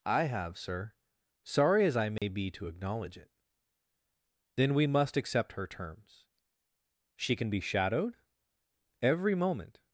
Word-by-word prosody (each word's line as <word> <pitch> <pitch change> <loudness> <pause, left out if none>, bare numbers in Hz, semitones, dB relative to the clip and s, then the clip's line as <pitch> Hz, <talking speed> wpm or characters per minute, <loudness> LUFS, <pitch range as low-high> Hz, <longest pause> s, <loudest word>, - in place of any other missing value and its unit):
"I 160 - +3
have, 95 - -4
sir; 95 +4 -7 0.5
sorry 190 +9 +5
as 160 -8 +2
I 110 -2 +2
may 105 -1 -3
be 100 -1 -4
to - - -10
acknowledge 95 +2 -6
it." - - -24 1.3
"Then 135 +2 +4
we 150 +1 +5
must 145 -1 +2
accept - - 0
her - - -6
terms. 95 +6 -14 0.9
She 125 - 0
can 115 -1 -3
be 100 -2 -1
shadowed?" 100 - 0 0.9
"Every 180 - +3
moment." 180 0 -2
110 Hz, 140 wpm, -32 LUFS, 95-145 Hz, 1.3 s, sorry